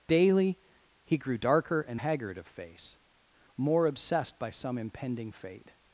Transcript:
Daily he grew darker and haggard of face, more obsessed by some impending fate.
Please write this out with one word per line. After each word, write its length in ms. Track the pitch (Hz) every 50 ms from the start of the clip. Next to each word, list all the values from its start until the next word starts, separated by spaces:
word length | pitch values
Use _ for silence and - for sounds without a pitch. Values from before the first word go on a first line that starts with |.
| _
Daily 520 | - 160 165 180 196 190 190 190 190 180 _ _ _ _ _ _ _ _ _ _
he 140 | - 165
grew 200 | 143 - 135 123
darker 460 | 107 113 120 143 160 151 - 170 156
and 200 | 151 - 120
haggard 420 | 113 117 151 160 143 117 98 90
of 100 | 90 85
face, 500 | - _ - 87 82 85 - - - - _ _ _ _ _ _ _ _ _ _ _ _
more 320 | - 131 147 160 170 165
obsessed 520 | 151 135 120 - - 175 160 135 - - _
by 100 | 127 110
some 280 | - - - 131 123
impending 540 | 120 110 110 - - 139 127 120 117 113 110
fate. 440 | 101 - - 95 92 110 - - _ _ _ _